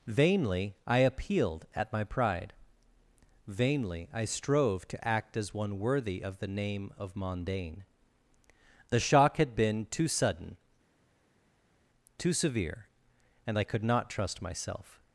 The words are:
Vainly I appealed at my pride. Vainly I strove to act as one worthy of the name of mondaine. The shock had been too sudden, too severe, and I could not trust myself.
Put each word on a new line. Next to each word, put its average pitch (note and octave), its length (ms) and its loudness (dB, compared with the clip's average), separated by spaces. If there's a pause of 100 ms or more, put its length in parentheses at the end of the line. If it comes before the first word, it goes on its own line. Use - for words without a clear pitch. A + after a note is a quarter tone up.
Vainly A2 680 2 (120)
I A#2+ 120 4
appealed B2+ 640 2 (100)
at - 180 -2
my G#2+ 100 -2
pride. G2+ 500 -2 (960)
Vainly G#2+ 640 -2
I A2+ 120 -2
strove B2+ 640 0
to - 200 -8
act A2 300 -2
as G#2+ 160 -6
one G#2 260 -4
worthy A2 440 -2
of F#2+ 180 -8
the G2+ 80 -4
name G2+ 500 -4
of F#2+ 160 -8
mondaine. F#2 720 -6 (1040)
The A#2+ 100 4
shock D3 360 6
had C3+ 180 0
been G#2+ 360 0
too E3 180 0
sudden, F2 480 -2 (1600)
too F3 160 2
severe, A2+ 540 -2 (580)
and G#2+ 140 0
I G#2 40 2
could G#2 200 -2
not A#2+ 260 2
trust - 320 -4
myself. G2 600 -8 (140)